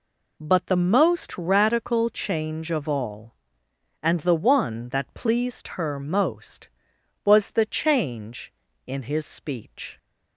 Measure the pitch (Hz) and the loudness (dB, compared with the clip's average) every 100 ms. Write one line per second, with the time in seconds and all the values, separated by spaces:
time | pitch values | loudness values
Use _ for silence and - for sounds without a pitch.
0 | _ _ _ _ 151 180 - 180 175 233 | _ _ _ _ 2 2 4 0 4 6
1 | 330 349 - - 170 196 214 233 - 233 | 4 2 -4 -6 0 2 2 0 0 0
2 | 233 - - 160 156 156 160 160 147 143 | 0 -4 -4 -2 -2 -4 -4 -4 0 -2
3 | 117 104 110 _ _ _ _ _ _ _ | -2 -8 -16 _ _ _ _ _ _ _
4 | 156 170 165 165 190 277 139 113 120 135 | -2 0 2 2 4 2 2 -4 -4 -4
5 | - - - 233 247 - - - 160 143 | -6 -4 -2 0 -2 -6 -12 -4 -4 -4
6 | 139 190 165 107 - - - _ _ _ | -2 0 0 -4 -14 -16 -18 _ _ _
7 | _ _ - 208 - - 220 - 311 285 | _ _ 6 6 6 -2 0 0 2 2
8 | 147 117 107 123 - _ _ _ - 135 | 0 -4 -8 -12 -16 _ _ _ -8 -6
9 | 117 151 147 - - 123 - - - - | -2 -4 -4 -8 -6 -8 -10 -14 -16 -16
10 | _ _ _ | _ _ _